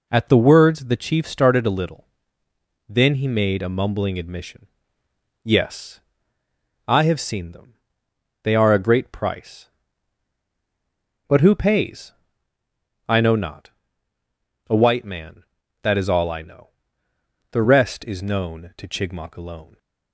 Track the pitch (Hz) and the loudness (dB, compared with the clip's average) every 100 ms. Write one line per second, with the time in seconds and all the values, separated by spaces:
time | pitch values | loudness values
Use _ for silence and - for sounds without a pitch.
0 | _ 120 - 127 123 160 160 156 123 120 | _ -4 4 4 8 6 6 2 -6 -6
1 | - 160 - - 131 127 113 92 90 - | -2 -4 -4 2 2 2 -2 -4 -6 -10
2 | _ _ _ _ _ _ _ _ - 104 | _ _ _ _ _ _ _ _ -6 0
3 | 135 143 135 113 98 98 92 92 101 104 | 2 0 -2 -2 -2 -2 -4 -4 -4 -2
4 | 101 92 85 90 - - _ _ _ _ | -4 -6 -8 -12 -14 -20 _ _ _ _
5 | _ _ _ _ 113 101 - - - - | _ _ _ _ 0 0 0 -12 -20 -20
6 | _ _ _ _ _ _ _ _ - 127 | _ _ _ _ _ _ _ _ -2 0
7 | 156 156 - 104 85 87 123 _ _ _ | 2 -2 -6 -10 -10 -18 -20 _ _ _
8 | _ _ _ _ 110 110 110 104 101 120 | _ _ _ _ 0 4 4 4 4 0
9 | - - 98 - - - _ _ _ _ | 0 -8 -8 -8 -16 -20 _ _ _ _
10 | _ _ _ _ _ _ _ _ _ _ | _ _ _ _ _ _ _ _ _ _
11 | _ _ _ 143 175 208 202 214 113 - | _ _ _ 4 4 4 0 0 -4 -12
12 | - _ _ _ _ _ _ _ _ _ | -20 _ _ _ _ _ _ _ _ _
13 | - 113 113 113 87 69 _ _ _ _ | -2 2 2 0 -4 -12 _ _ _ _
14 | _ _ _ _ _ _ _ 110 120 120 | _ _ _ _ _ _ _ 2 2 0
15 | 104 87 80 - _ _ _ _ 110 101 | -6 -14 -14 -20 _ _ _ _ -2 0
16 | 95 87 85 80 82 87 _ _ _ _ | 0 0 -2 -6 -12 -20 _ _ _ _
17 | _ _ _ _ _ 120 110 135 123 - | _ _ _ _ _ -2 4 4 4 -6
18 | - 92 101 101 87 82 90 - 98 - | -12 -8 -4 -4 -4 -10 -18 -18 -14 -8
19 | 95 87 80 - 87 85 80 _ _ _ | -8 -8 -14 -14 -14 -16 -18 _ _ _
20 | _ | _